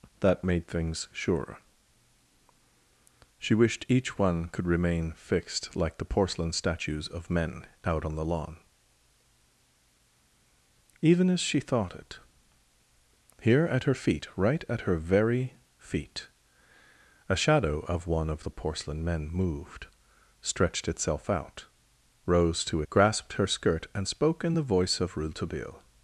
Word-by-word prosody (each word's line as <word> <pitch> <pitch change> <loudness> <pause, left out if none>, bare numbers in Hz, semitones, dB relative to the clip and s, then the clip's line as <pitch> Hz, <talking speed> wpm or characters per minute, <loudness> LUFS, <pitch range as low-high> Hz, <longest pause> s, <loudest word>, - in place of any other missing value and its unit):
That - - +4
made 90 -2 0
things 80 -1 -3
surer. - - -3 1.8
She - - +2
wished 115 +1 +4
each 125 -2 +1
one 85 -3 +1
could 90 - -5
remain 85 -1 +1
fixed - - -3
like - - -2
the - - -6
porcelain 80 -1 0
statues 75 0 -2
of 85 0 -10
men 85 -2 -2 0.2
out 80 -1 -1
on 80 0 -4
the 80 0 -4
lawn. 85 0 -4 2.4
Even 175 +3 +7
as 180 -1 +3
she 150 - +2
thought 115 -9 -1
it, - - -15 1.2
here 130 +9 +6
at 130 -6 0
her 135 -3 +4
feet, - - -1
right 105 - +2
at 120 -1 -2
her 90 -3 +1
very 110 - +2 0.2
feet, - - -7 1.0
a 95 - +2
shadow 140 - +4
of 85 0 -4
one 80 -2 -1
of 75 0 -6
the - - -7
porcelain 75 0 -6
men 85 -3 -3
moved, 85 -3 -4 0.5
stretched - - 0
itself - - -2
out, - - -3 0.6
rose 85 -1 +4
to 80 - -1
grasped 105 +2 +4
her - - +1
skirt 80 -1 +1
and 100 -1 -4
spoke 155 - +1
in 165 0 +2
the 165 -1 +2
voice 95 -8 +2
of 90 0 -2
Rouletabille. 75 0 -7
85 Hz, 135 wpm, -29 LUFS, 80-115 Hz, 2.4 s, Even